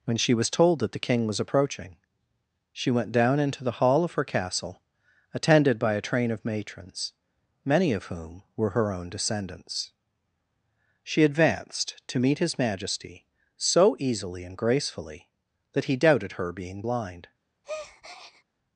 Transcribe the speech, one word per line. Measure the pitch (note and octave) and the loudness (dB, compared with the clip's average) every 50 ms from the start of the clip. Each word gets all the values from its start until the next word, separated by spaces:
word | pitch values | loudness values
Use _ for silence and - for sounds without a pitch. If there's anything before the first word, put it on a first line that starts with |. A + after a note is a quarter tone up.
| _ | _
When | - A#2 | -2 -2
she | A2+ - - B2 | 0 2 2 2
was | A2+ A#2 - | 2 2 -2
told | - - E3+ F3 F3 C3 | 4 6 6 6 6 2
that | A#2 G2 - | -2 -4 -4
the | - - | -6 -2
king | - B2+ A#2 A2+ | 0 0 2 2
was | G#2+ G2+ - | 0 -2 -4
approaching, | A2 - - C#3 C#3+ C3+ - - F2 F2+ F2+ _ _ _ _ _ _ _ _ _ _ _ _ _ _ _ _ | -4 0 2 2 2 2 -4 -10 -12 -16 -16 _ _ _ _ _ _ _ _ _ _ _ _ _ _ _ _
she | - - C#3+ | -4 -2 0
went | A#2+ A#2+ A2 F#2+ | 0 0 0 0
down | A#2 B2 A#2 B2 C3+ D3 | 2 2 4 4 4 2
into | D3 C#3 C3+ - B2+ | 0 -2 -4 -4 -6
the | B2+ A2 - | -6 0 2
hall | C3 B2+ C3 D#3 F3 | 4 4 4 4 2
of | E3 - | 0 -2
her | D3+ C3+ | -4 -4
castle, | - - A2+ F#2 F2+ - - - E2+ F#2+ _ _ _ _ _ _ _ _ _ _ _ - | -2 -2 -2 -2 -2 -6 -6 -8 -8 -12 _ _ _ _ _ _ _ _ _ _ _ -10
attended | - - - D#3 D#3 C#3+ C#3 A#2+ | -2 4 6 6 8 8 4 2
by | A2+ B2 A2 G#2 | 2 0 0 0
a | G#2 | -2
train | - - - B2 A#2+ A#2 | -2 -2 -2 0 0 0
of | A2+ A2 _ | -2 -4 _
matrons, | A#2+ G#2+ G#2+ G#2 - - - F2+ F#2 _ - - - _ _ _ _ _ _ _ _ _ _ _ | -6 -4 -4 -6 -8 -14 -16 -18 -16 _ -12 -12 -12 _ _ _ _ _ _ _ _ _ _ _
many | C3+ C#3+ F3 F#3+ D#3+ A2 | 2 2 2 4 2 0
of | F#2 - | -2 -4
whom | - F#2+ E2+ E2 E2 E2 F#2 _ _ _ | -8 -10 -10 -10 -12 -14 -18 _ _ _
were | - A2 G2+ | -2 -2 0
her | - A#2+ A2 G#2 | 2 0 0 0
own | F#2+ F2+ F2 F2+ | -2 -6 -8 -10
descendants. | F#2+ G2+ - - A2+ G#2 G2 F2 - - - - - - - - _ _ _ _ _ _ _ _ _ _ _ _ _ _ _ _ _ _ _ _ _ _ _ | -8 -6 -4 -4 -4 -6 -6 -8 -12 -14 -14 -10 -8 -8 -8 -10 _ _ _ _ _ _ _ _ _ _ _ _ _ _ _ _ _ _ _ _ _ _ _
She | - - D#3+ D#3 | -2 4 4 4
advanced | D3 C#3 D#3 D#3+ C3+ F#2+ - - _ - - - - - - _ | 4 6 4 4 4 4 0 -6 _ -8 -8 -8 -8 -8 -14 _
to | - - C3 | -4 -2 0
meet | B2 C3 D3 - | 2 2 2 0
his | F3 E3+ - | -2 -2 0
majesty | - C3 A2+ G2 F#2 G2+ - - - - F2 F2 - _ _ _ _ _ _ _ | -2 -2 -2 -2 -4 -6 -6 -6 -8 -8 -14 -18 -20 _ _ _ _ _ _ _
so | _ - - - E3+ F3+ A3 - - | _ -4 2 4 6 6 6 4 0
easily | C#3+ C3 A#2 G2+ G2+ F2+ F2+ F2+ F2+ | -2 -2 -2 -2 -4 -8 -10 -10 -12
and | F2+ F#2+ | -12 -8
gracefully | - A2 A2+ B2 C#3+ - - - - D#2+ D#2+ D2+ D2 _ _ _ _ _ _ _ _ _ _ _ | -2 0 2 2 2 0 -4 -8 -10 -12 -12 -14 -16 _ _ _ _ _ _ _ _ _ _ _
that | C3+ - | -4 -2
he | - C#3 | 0 0
doubted | B2+ E3 D#3+ D3 A2+ G2 F#2 - | 4 6 6 6 4 2 -6 -6
her | - F#2+ F2 | -6 -6 -6
being | F2 G2 F#2 F2+ F#2 G2+ | -6 -8 -10 -10 -10 -8
blind! | G2+ A#2 B2 A#2+ A2 F#2 F2+ F2 F2 _ _ _ _ _ _ _ _ - D#5 D#5 D5+ - - _ - - - - - - _ _ _ _ _ _ _ _ _ | -6 -4 -4 -4 -6 -8 -12 -16 -20 _ _ _ _ _ _ _ _ -12 -12 -12 -12 -16 -20 _ -20 -20 -20 -20 -20 -20 _ _ _ _ _ _ _ _ _